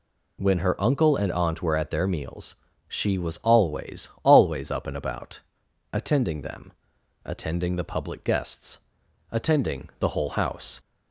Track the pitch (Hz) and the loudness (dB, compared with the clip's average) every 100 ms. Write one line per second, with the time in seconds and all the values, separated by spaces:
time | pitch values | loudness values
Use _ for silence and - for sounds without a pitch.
0 | _ _ _ - 95 90 92 - 104 139 | _ _ _ -2 0 2 2 2 0 4
1 | 156 143 101 - 85 80 85 78 78 78 | 2 2 0 0 0 0 0 0 0 -2
2 | 95 85 67 - - - _ _ _ - | 0 -2 -4 -10 -12 -14 _ _ _ -4
3 | 104 95 85 - 117 117 85 71 - - | 0 0 -2 -2 4 4 4 -2 -8 -8
4 | - - 139 143 87 76 73 67 - 71 | -10 -2 8 8 8 0 -2 -4 -4 -4
5 | 65 60 - - _ _ _ _ _ 104 | -4 -6 -12 -16 _ _ _ _ _ -4
6 | - 147 101 76 65 50 - _ _ _ | 0 0 0 -2 -6 -10 -16 _ _ _
7 | _ _ - - 80 85 90 90 85 82 | _ _ -8 -6 -2 -2 0 -2 -4 -6
8 | 76 80 - 92 - - - - _ _ | -6 -6 -2 -2 -2 -8 -8 -10 _ _
9 | _ _ _ 117 - 151 87 69 - _ | _ _ _ -2 2 2 0 -4 -10 _
10 | 95 82 73 - 80 - - - _ _ | -2 0 -2 -2 -2 -4 -8 -10 _ _
11 | _ | _